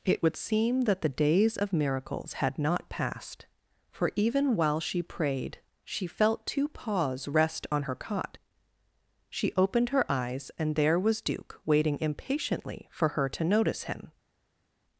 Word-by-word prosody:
It 185 - +1
would 160 -1 +4
seem 230 +4 +1
that 205 -6 +2
the 155 - +2
days 160 - +3
of 200 -1 -2
miracles 135 -5 -1
had 135 -1 -1
not 155 +4 0
passed; - - -5 0.5
for - - -1
even 240 +5 +3
while 155 -4 +2
she 175 +2 -2
prayed, 140 -6 -3 0.2
she 185 - -4
felt 215 +5 +1
two 285 0 0
paws 165 - -2
rest 160 +2 +2
on 145 -1 +1
her 135 -2 -4
cot. - - -5 0.9
She - - -1
opened 235 +6 +3
her 275 0 +2
eyes 130 0 -2
and 155 -2 -1
there 155 +3 +4
was 220 +3 +2
Duke - - -5
waiting 150 -1 +3
impatiently 270 - -3
for 155 - +1
her 140 -3 0
to 160 - -4
notice 210 +6 +2
him. - - -7
160 Hz, 155 wpm, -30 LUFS, 150-215 Hz, 0.9 s, would